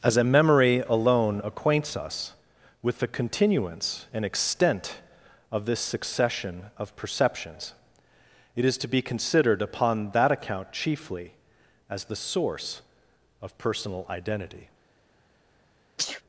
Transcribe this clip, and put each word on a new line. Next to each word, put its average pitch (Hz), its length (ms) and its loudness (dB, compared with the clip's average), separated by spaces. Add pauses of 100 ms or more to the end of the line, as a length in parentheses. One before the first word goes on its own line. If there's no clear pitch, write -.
As 117 140 4
a 120 60 6
memory 131 560 6 (100)
alone 113 540 4
acquaints 151 540 0
us - 380 -8 (460)
with 120 200 -2
the 117 80 0
continuance 117 1040 -2
and 110 120 -2
extent - 760 0 (520)
of 104 140 -2
this 117 160 0
succession 101 840 -2 (100)
of - 180 -8
perceptions, - 800 -2 (840)
it 120 100 2
is 131 120 4
to - 100 -6
be 127 140 2
considered, 120 600 2
upon 107 500 0
that 123 200 4
account 98 400 -4
chiefly, 92 600 -6 (580)
as 101 140 -8
the 113 100 -8
source - 680 -4 (600)
of - 180 -14
personal 95 500 -4
identity. 90 600 -6 (1600)